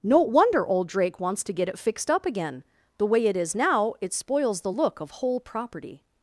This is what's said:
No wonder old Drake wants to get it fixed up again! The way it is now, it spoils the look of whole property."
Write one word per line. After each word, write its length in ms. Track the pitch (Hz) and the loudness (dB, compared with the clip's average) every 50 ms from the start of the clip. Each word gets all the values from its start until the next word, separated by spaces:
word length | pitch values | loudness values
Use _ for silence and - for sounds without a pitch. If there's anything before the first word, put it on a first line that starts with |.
| - | 4
No 180 | 202 262 330 | 6 6 6
wonder 440 | 320 226 226 294 392 480 415 269 175 | 6 6 6 4 6 6 4 2 2
old 220 | - 196 185 185 | 2 0 0 0
Drake 320 | 165 - 196 180 180 - - | -2 0 0 0 0 0 -4
wants 240 | 180 180 196 - - | -4 -4 -4 -4 -6
to 100 | - 190 | -6 -2
get 160 | 170 180 180 | -2 -2 -4
it 80 | - - | -4 -2
fixed 300 | - 226 220 - - - | -2 -4 -2 -2 -2 0
up 160 | 311 392 - | 0 0 0
again! 380 | 370 233 196 165 151 131 127 - _ _ _ _ _ _ | -4 -4 -4 -6 -6 -8 -12 -18 _ _ _ _ _ _
The 80 | - 208 | -2 0
way 200 | 208 226 233 233 | 2 2 2 2
it 120 | 214 190 | 2 0
is 180 | 185 170 160 - | 0 -2 -2 -2
now, 380 | 208 277 381 320 220 208 233 - _ | 0 0 2 2 2 0 -2 -2 _
it 120 | 202 185 - | -8 -6 -6
spoils 480 | - - - 269 285 285 233 202 175 | -8 -4 -2 -2 0 0 0 -2 -2
the 100 | - 196 | -4 -6
look 320 | 185 247 311 202 - - | -2 0 -2 -2 -2 -6
of 100 | 156 147 | -12 -12
whole 300 | - - - 254 247 247 | -8 -4 -4 -2 -2 -4
property." 640 | _ - - 220 240 240 - 165 - - - 139 _ _ _ _ | _ -6 -8 -8 -8 -8 -12 -12 -12 -12 -16 -18 _ _ _ _